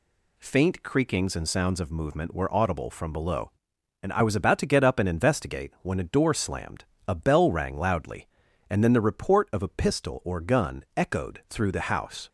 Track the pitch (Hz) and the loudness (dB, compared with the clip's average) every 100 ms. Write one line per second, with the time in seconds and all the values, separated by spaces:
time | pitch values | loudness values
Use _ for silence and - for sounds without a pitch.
0 | _ _ _ _ - 131 165 - - 135 | _ _ _ _ -2 2 2 0 -2 -2
1 | 123 95 95 87 80 98 90 90 76 80 | 0 0 0 -2 -2 0 0 0 -4 -4
2 | 76 78 82 90 92 101 113 76 60 - | -6 -6 -8 -4 -2 0 0 -2 -6 -8
3 | 82 78 82 73 53 _ _ _ _ _ | -6 -4 -4 -4 -6 _ _ _ _ _
4 | 95 - 117 101 104 143 139 143 131 - | -6 0 2 2 2 2 2 4 4 4
5 | 92 82 131 151 - 71 67 _ 87 95 | 0 2 2 0 -6 -8 -10 _ -4 -4
6 | 85 139 160 - - 67 - - - _ | 0 2 4 2 -4 -6 -10 -18 -20 _
7 | - 87 131 151 175 82 67 71 90 87 | -6 -2 4 4 4 2 -4 -2 -2 -2
8 | 57 53 - _ _ _ _ 98 117 120 | -4 -16 -16 _ _ _ _ 2 6 6
9 | 104 - - 196 - 104 98 - 104 - | 4 0 2 4 4 -4 -4 -2 -2 -2
10 | 82 62 85 87 85 127 80 65 - - | -8 -8 -6 -6 0 0 0 -6 -6 -4
11 | 175 90 58 50 _ - 101 87 - 110 | -2 -4 -6 -12 _ -2 -2 -2 -2 -4
12 | - - - | -4 -14 -16